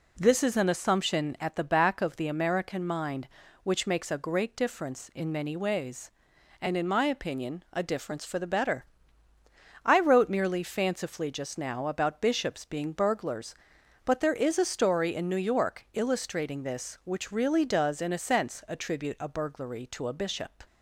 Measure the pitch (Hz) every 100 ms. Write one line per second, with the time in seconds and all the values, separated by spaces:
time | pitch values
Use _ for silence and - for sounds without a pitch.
0 | _ - 190 254 269 226 185 170 - 190
1 | - 165 151 - 160 - 147 160 175 190
2 | 175 - 156 151 165 185 180 190 175 170
3 | 151 135 - - - - 190 190 - 175
4 | - 147 160 180 226 - 247 - 143 131
5 | - - 160 156 147 160 202 202 127 127
6 | - _ _ _ _ - 185 180 175 202
7 | 285 269 170 131 127 170 _ 175 175 147
8 | - 151 - 180 175 190 262 135 - _
9 | _ _ _ _ _ _ - - - 330
10 | 320 254 226 196 190 180 - - 190 180
11 | 170 - 151 139 139 - 139 123 147 151
12 | 151 - 214 240 123 - - 151 151 156
13 | 202 214 165 113 - - _ _ _ _
14 | - 254 311 285 - - 359 - 208 170
15 | 170 156 175 190 190 247 113 - _ -
16 | 240 247 - 175 147 143 135 127 - -
17 | - 185 - 208 262 302 - 180 147 147
18 | 170 175 - 240 127 - - 170 - 151
19 | 143 - 147 156 151 - 127 117 123 -
20 | 123 147 196 - - _ - _